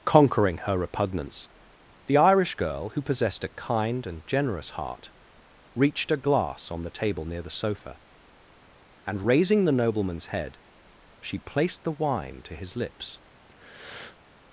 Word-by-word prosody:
Conquering 110 - +6
her 100 -2 -1
repugnance, 95 +1 -3 0.6
the 140 - +5
Irish 190 +3 +7
girl, - - -4
who 150 - -4
possessed 135 -1 0
a - - -3
kind 115 +1 -2
and 80 -4 -10
generous 135 - -1
heart, - - -9 0.6
reached 140 +5 +2
a 155 - +4
glass 140 -8 0
on 85 0 -6
the 85 - -7
table 100 -5 -3
near 85 +1 -7
the 90 - -11
sofa; 105 -2 -4 1.1
and, 100 +1 -4
raising 185 - +5
the 150 - +4
nobleman's 105 -8 0
head, - - -6 0.6
she - - -5
placed 160 +5 -1
the 165 - -1
wine 125 - -3
to - - -11
his 95 -1 -10
lips. - - -7
115 Hz, 140 wpm, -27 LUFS, 95-145 Hz, 1.1 s, Irish